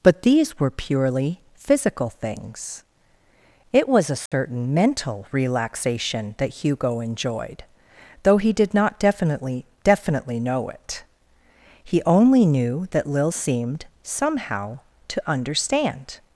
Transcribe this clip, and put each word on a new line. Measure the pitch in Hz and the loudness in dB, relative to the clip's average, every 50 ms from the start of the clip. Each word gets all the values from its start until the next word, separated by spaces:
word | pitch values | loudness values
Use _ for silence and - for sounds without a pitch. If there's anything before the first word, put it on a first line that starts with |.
| - | 8
But | 185 170 - - | 6 4 6 2
these | 240 277 320 311 - - - | 4 4 4 4 0 -2 -2
were | 147 131 | -2 -2
purely | - - - - 139 135 135 131 127 131 135 147 175 _ _ _ _ | -2 -6 -4 -2 0 0 0 0 0 0 -2 -4 -4 _ _ _ _
physical | _ - - 277 285 - 220 - - 127 113 | _ 0 2 2 2 2 -4 -4 -2 -8 -8
things. | - _ - 110 104 - - 110 110 - - - - - _ _ _ _ _ _ _ _ _ _ _ _ _ _ _ _ _ _ | -6 _ -8 -8 -8 -10 -12 -14 -14 -14 -14 -14 -16 -18 _ _ _ _ _ _ _ _ _ _ _ _ _ _ _ _ _ _
It | - 262 311 | 2 2 2
was | - 262 220 160 - | 4 2 2 2 2
a | 139 | -4
certain | - - - - 135 135 - 123 120 120 127 143 | -6 -6 -4 -2 -4 -2 -2 -4 -6 -4 0 2
mental | 165 202 254 285 - - 139 107 101 101 - | 2 2 2 0 -2 -6 -8 -8 -10 -10 -6
relaxation | - 135 131 127 123 123 113 113 - - - 127 120 113 - - - 113 107 104 - | -4 -2 -2 0 0 -2 -2 -4 -6 -4 -4 -4 -4 -2 -6 -6 -6 -6 -8 -8 -6
that | - 139 131 - - - | -6 -6 -6 -6 -4 -4
Hugo | 147 139 - - 127 120 117 | -4 -2 0 -2 -4 -2 -4
enjoyed, | 117 113 117 - - 127 113 113 117 - - - - _ _ _ _ _ _ - - - - - - | -6 -6 -8 -6 -6 -6 -6 -6 -8 -10 -14 -18 -20 _ _ _ _ _ _ -20 -20 -20 -20 0 4
though | 196 202 | 4 4
he | 202 202 220 | 6 4 0
did | 202 - 214 196 - | 2 2 0 2 2
not | 208 208 202 - _ | 0 0 0 -2 _
definitely | - 202 202 - 185 160 147 135 135 131 127 127 - _ _ _ _ | 0 0 2 2 0 -2 -2 -2 -4 -6 -8 -8 -10 _ _ _ _
definitely | 196 202 - - - 151 127 - 127 120 117 | 4 4 4 2 -2 -4 -2 -4 -6 -6 -4
know | 120 123 127 131 107 - | -2 -2 -2 -2 -4 -6
it. | - - _ - - - - _ _ _ _ _ _ _ _ _ _ _ _ - - _ _ | -10 -14 _ -14 -14 -14 -14 _ _ _ _ _ _ _ _ _ _ _ _ -20 -20 _ _
He | - - 170 - | -2 -2 0 2
only | 165 170 190 233 254 262 254 220 | 4 6 6 6 6 6 6 6
knew | 165 143 131 120 120 123 151 185 - | 6 4 2 2 0 -2 -4 -6 -2
that | - 156 - | -2 -2 -2
Lil | - 143 139 143 165 | 0 -2 0 0 0
seemed, | 170 - - - 127 120 117 120 139 160 - - _ _ | -2 -4 -4 -2 -2 -2 -2 -4 -6 -8 -10 -16 _ _
somehow, | _ - - - 277 311 320 262 - - 110 101 101 104 117 131 _ _ _ _ _ - | _ -12 -6 -4 -2 -2 -2 -4 -6 -6 -8 -8 -6 -10 -12 -14 _ _ _ _ _ -10
to | - - - | -10 -8 -4
understand. | - 151 131 123 135 156 - - - 269 285 302 160 - - - - - - _ _ _ | -4 -4 -4 -4 -4 -4 -4 -2 -2 -2 -2 -2 -2 -6 -8 -16 -18 -20 -20 _ _ _